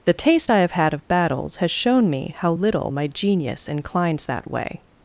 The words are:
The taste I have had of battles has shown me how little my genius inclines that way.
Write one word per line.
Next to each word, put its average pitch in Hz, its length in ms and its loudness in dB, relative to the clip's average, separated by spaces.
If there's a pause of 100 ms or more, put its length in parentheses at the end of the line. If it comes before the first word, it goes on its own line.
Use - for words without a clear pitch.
The 175 60 4
taste 320 380 2
I 214 100 6
have 175 120 2
had 156 220 2
of 147 160 -8
battles 151 480 0
has 175 120 0
shown 240 400 2
me 139 280 -4
how 170 160 0
little 175 400 0
my 143 180 -4
genius 170 580 -2
inclines 151 600 -2
that - 240 -6
way. - 320 -6 (220)